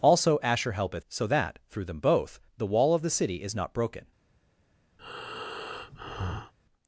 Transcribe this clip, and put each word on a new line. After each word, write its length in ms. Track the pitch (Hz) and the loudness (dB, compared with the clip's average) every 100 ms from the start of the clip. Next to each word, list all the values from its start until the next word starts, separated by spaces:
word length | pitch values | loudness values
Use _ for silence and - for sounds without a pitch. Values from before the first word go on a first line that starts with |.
Also 360 | 139 170 170 147 | 8 6 6 4
Asher 320 | 123 120 123 | 2 0 0
helpeth 340 | 98 95 85 - | -2 -2 -4 -10
so 160 | - 107 | -4 0
that, 320 | 143 82 - _ | 2 0 -6 _
through 180 | 110 90 | -8 -6
them 140 | 80 | 0
both, 400 | 131 151 71 - _ - | 2 2 0 -12 _ -6
the 120 | 104 | 0
wall 240 | 107 143 | 4 4
of 80 | 170 | 2
the 80 | 160 | 0
city 320 | - 107 87 | -2 -2 -2
is 140 | 98 110 | -4 -4
not 180 | 90 | -4
broken. 320 | - 117 - - _ _ _ _ _ _ _ _ _ - - - - - - - - - - - - 92 107 - _ _ _ | -2 -4 -4 -18 _ _ _ _ _ _ _ _ _ -16 -14 -12 -12 -12 -12 -12 -12 -14 -14 -12 -6 -4 -4 -10 _ _ _